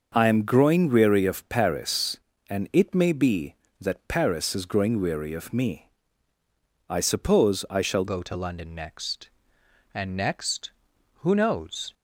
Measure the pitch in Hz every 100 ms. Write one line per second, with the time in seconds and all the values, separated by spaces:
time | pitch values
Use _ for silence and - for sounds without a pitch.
0 | _ 117 113 110 104 123 147 170 170 120
1 | 107 101 95 - _ 123 101 69 - -
2 | - - _ _ _ 101 98 170 202 185
3 | 175 143 135 95 71 _ _ _ 95 92
4 | _ 170 139 80 - 101 90 104 104 113
5 | 90 76 76 80 - 117 123 76 _ _
6 | _ _ _ _ _ _ _ _ _ 87
7 | - 104 - 202 107 95 - 95 92 101
8 | 95 95 87 90 90 87 82 82 80 -
9 | - - - _ _ _ _ _ _ 104
10 | 98 92 110 - - - - _ _ _
11 | _ _ 165 202 220 104 80 - - _